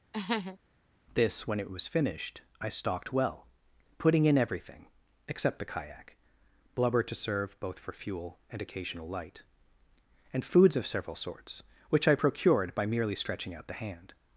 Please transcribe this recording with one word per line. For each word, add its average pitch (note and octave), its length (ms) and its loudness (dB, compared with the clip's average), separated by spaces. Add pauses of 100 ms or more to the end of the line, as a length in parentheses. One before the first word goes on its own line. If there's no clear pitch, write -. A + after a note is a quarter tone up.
(1160)
This, A2+ 320 2
when G#2 120 -2
it G2 120 -6
was F#2 160 -4
finished, A#2+ 560 -2 (180)
I A2 80 -4
stocked - 440 -4
well, C3 340 -2 (500)
putting D#3+ 280 4
in C#3+ 120 6
everything, F#2+ 500 -2 (400)
except - 320 -2
the E2+ 60 -4
kayak, - 520 -12 (560)
blubber A#2+ 300 4
to - 120 -4
serve G2+ 440 -2
both F#2 180 -6
for - 140 -10
fuel F2 480 -8 (100)
and - 120 -8
occasional E2+ 460 -8
light, F2+ 360 -8 (920)
and C3 100 -2
foods F3+ 320 8
of A#2 120 -2
several E2+ 280 -4
sorts, - 480 -8 (260)
which D3+ 180 4
I D3 80 8
procured C3 600 4
by G#2 120 -2
merely A2 300 0
stretching F#2 380 -6
out E2 140 -14
the - 80 -8
hand. F#2 380 -10 (240)